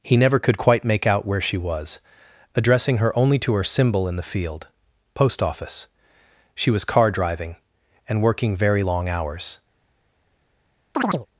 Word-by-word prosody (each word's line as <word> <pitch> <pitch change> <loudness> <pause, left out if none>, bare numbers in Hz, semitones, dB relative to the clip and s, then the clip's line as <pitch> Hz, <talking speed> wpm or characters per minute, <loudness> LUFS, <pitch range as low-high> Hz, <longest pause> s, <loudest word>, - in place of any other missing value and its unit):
He 125 - +2
never 130 +2 +4
could 125 - +1
quite 120 -2 +3
make 110 -4 0
out 100 -1 +1
where 100 -1 -2
she 95 - 0
was, 80 -4 -2 0.6
addressing 125 +2 +4
her 115 +1 0
only 135 +3 +4
to 120 - -1
her 100 -2 0
symbol 105 -4 +3
in 90 - -6
the 90 - -6
Field 80 -6 -7 0.5
post - - +1
office. - - -2 0.7
She - - +1
was 105 -3 +3
car 115 -2 +3
driving 85 -2 -5 0.5
and 110 0 -1
working 115 -2 0
very 105 0 +1
long 90 -1 -2
hours. 85 0 -2
100 Hz, 155 wpm, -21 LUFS, 90-120 Hz, 0.7 s, never